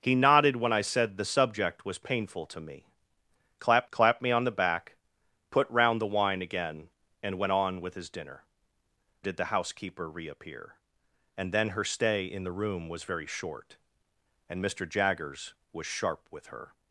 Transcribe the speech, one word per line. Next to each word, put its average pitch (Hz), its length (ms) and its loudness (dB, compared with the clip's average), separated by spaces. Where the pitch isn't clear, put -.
He 127 140 4
nodded 143 400 8
when 117 180 2
I 107 80 4
said 107 360 0
the 101 80 -2
subject 110 600 0
was 98 140 -6
painful 104 480 -4
to - 120 -14
me, 78 280 -14
clapped 120 320 4
clapped 117 340 4
me 123 80 0
on 120 140 2
the 123 60 0
back, 90 440 -2
put 131 180 2
round 117 320 4
the 107 60 -2
wine 101 340 0
again, 82 480 -6
and 98 140 -4
went 95 160 0
on 95 300 0
with 90 100 -8
his 87 160 -12
dinner. 69 360 -14
Did 95 160 -6
the 90 100 -2
housekeeper 90 640 -6
reappear, 78 640 -14
and 90 160 -4
then 107 160 0
her 101 140 -4
stay 107 420 0
in 95 160 -8
the 90 100 -6
room 92 360 -4
was 82 160 -8
very 80 240 -6
short, - 480 -10
and 90 100 -6
Mister 95 260 -4
Jaggers 82 680 -2
was 80 140 -10
sharp - 460 -6
with 76 160 -18
her. - 260 -16